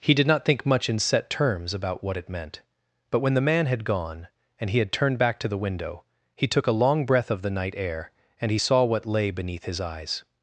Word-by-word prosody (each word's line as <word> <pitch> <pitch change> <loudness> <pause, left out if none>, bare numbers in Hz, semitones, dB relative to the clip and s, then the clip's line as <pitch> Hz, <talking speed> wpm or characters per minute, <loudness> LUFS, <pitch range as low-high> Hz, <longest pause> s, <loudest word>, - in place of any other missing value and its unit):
He 150 - +6
did 145 0 +5
not 155 -3 +4
think 150 -6 +2
much 130 -4 +2
in 115 - 0
set 110 - +2
terms 105 - 0
about 95 -2 -5
what 95 -1 -3
it 90 - -9
meant, 85 -4 -10 0.5
but - - +3
when 135 0 +2
the - - +5
man 155 +4 +3
had 125 -4 -2
gone 85 -5 -4 0.3
and 110 -4 -4
he 125 - +3
had 105 -4 -1
turned 135 -3 +1
back 120 -1 +2
to - - -2
the 100 -2 -3
window, 95 -3 -6 0.3
he - - 0
took - - +1
a - - +3
long 135 +6 +3
breath 125 -2 +3
of 105 -5 -3
the 100 - -2
night 95 0 -4
air 85 -5 -5 0.3
and 115 - 0
he 110 - +1
saw 130 +4 +4
what 115 -2 0
lay 105 -2 0
beneath 90 -2 -7
his 90 - -5
eyes. 80 -2 -5
110 Hz, 250 wpm, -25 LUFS, 95-130 Hz, 0.5 s, He